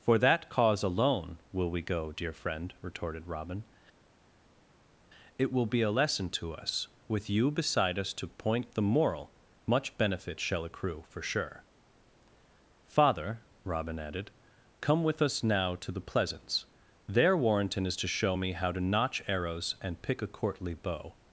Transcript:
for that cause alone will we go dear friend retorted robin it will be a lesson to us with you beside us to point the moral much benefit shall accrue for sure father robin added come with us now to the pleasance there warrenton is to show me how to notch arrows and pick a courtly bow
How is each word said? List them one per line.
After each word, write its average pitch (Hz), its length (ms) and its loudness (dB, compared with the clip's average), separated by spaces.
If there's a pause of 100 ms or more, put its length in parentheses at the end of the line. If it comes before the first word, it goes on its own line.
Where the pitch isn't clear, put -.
for 117 160 6
that 131 320 4
cause 110 340 4
alone 92 580 0 (120)
will 90 180 0
we 85 120 -2
go 80 320 -2
dear 85 180 -6
friend 82 500 -6
retorted 82 460 -8
robin 85 380 -8 (1700)
it 135 160 0
will 123 140 2
be 117 160 2
a 107 80 4
lesson 113 400 0
to 82 240 -6
us - 340 -8 (200)
with 107 200 0
you 110 220 4
beside 104 480 0
us - 160 -4
to - 120 -8
point 120 460 -2
the - 80 0
moral 104 540 2 (320)
much 127 320 0
benefit 92 420 -2
shall 85 240 -2
accrue 80 420 -6
for - 140 -12
sure - 460 -4 (1160)
father 113 580 2 (220)
robin 80 340 -4
added 78 320 -8 (500)
come 165 220 2
with 156 180 0
us 143 220 0
now 95 320 2
to - 180 -8
the 92 80 -4
pleasance - 640 -2 (420)
there 147 300 4
warrenton 104 480 2
is 90 120 -2
to 92 100 -4
show 95 300 0
me 92 160 0
how 90 180 0
to 90 80 -4
notch 104 480 0
arrows 85 540 -2
and 85 220 -6
pick - 200 -2
a 101 40 -4
courtly 92 480 -4
bow 78 420 -8 (160)